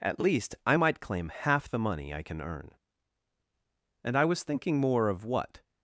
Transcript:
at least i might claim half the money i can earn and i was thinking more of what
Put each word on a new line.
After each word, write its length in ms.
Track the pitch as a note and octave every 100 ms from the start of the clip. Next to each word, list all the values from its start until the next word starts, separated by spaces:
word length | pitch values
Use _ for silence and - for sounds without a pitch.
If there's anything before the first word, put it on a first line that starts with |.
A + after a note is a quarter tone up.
at 180 | F2+ -
least 360 | F3+ C#3 - -
i 120 | - D3+
might 240 | D#3+ -
claim 280 | - F#2 E2
half 380 | - C#3+ C#3+ -
the 120 | A#2+
money 340 | A2 D#2+ C#2+
i 80 | D2
can 200 | E2 D#2
earn 300 | D2+ D#2 - _ _ _ _ _ _ _ _ _ _ _ _ _
and 140 | A#2+ C3
i 60 | D#3+
was 180 | F3
thinking 340 | - C#3+ - D3
more 300 | C3+ B2 G#2+
of 160 | F2+ A2
what 360 | B2 - - _ _